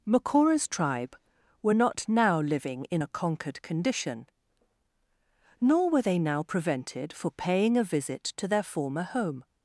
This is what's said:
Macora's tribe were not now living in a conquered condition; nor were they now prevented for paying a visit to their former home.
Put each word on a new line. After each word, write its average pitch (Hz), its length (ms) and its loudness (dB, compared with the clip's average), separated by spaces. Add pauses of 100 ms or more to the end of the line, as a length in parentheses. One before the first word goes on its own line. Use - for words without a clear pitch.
Macora's 294 640 4
tribe 131 480 -2 (460)
were 208 140 2
not 226 340 2
now 214 340 4
living 139 440 -2
in 165 180 -2
a 147 80 -4
conquered 156 540 -6
condition; 165 640 -4 (1300)
nor 330 300 4
were 302 140 4
they 185 160 2
now 151 240 0
prevented 151 720 -4
for - 160 -4
paying 202 480 2
a 233 60 2
visit 143 380 -4 (140)
to - 100 -6
their 208 160 0
former 147 420 -4
home. 165 380 -4 (220)